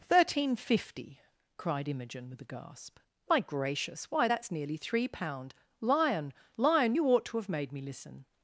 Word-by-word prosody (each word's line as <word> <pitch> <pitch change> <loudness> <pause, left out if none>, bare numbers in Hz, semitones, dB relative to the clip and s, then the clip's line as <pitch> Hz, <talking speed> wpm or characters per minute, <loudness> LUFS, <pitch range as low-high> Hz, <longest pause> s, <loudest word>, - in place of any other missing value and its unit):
"Thirteen 285 -7 +4
fifty," 215 - -3 0.4
cried 145 -5 -3
Imogen 125 -2 -7
with 130 - -15
a - - -13
gasp. - - -14 0.3
"My 330 -3 +6
gracious! 140 - -4
why, 300 -6 +3
that's 235 -1 0
nearly 155 -2 -4
three 230 +9 -1
pound! 140 - -8 0.3
Lion! 250 - +2 0.2
Lion! 270 -2 +4
you 310 +3 +2
ought 245 -2 +5
to 230 - -6
have 215 -3 -6
made 145 -6 -4
me 140 - -8
listen." 130 - -12
175 Hz, 165 wpm, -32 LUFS, -, 0.4 s, My